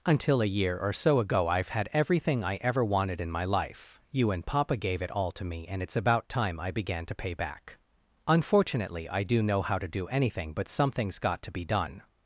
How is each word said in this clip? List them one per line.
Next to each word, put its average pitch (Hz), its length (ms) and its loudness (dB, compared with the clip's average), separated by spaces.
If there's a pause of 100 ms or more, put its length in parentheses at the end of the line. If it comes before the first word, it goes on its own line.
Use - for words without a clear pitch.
Until 143 360 4
a 110 40 4
year 95 340 0
or 101 140 0
so 143 260 4
ago 98 280 2
I've 90 220 2
had 107 240 -2
everything 151 500 2
I 92 180 -2
ever 123 220 0
wanted 98 380 2
in 85 80 -2
my 82 160 -2
life 90 540 -2 (120)
you 123 200 2
and 90 140 -4
papa 143 300 0
gave 92 260 -2
it 90 100 -4
all 95 200 -2
to - 140 -8
me 82 220 -6
and 95 140 -4
it's 90 140 -6
about 117 320 2
time 95 320 -2
I 90 120 -4
began 87 340 -4
to - 100 -8
pay 90 180 -6
back. 78 440 -8 (500)
Unfortunately, 120 800 2
I 98 160 -2
do 110 200 4
know 104 180 2
how 95 160 0
to 92 100 -4
do 90 200 -4
anything 113 460 -2
but 95 140 -2
something's 123 520 0
got 87 240 -2
to - 80 -10
be 87 140 -6
done." 90 360 -2 (240)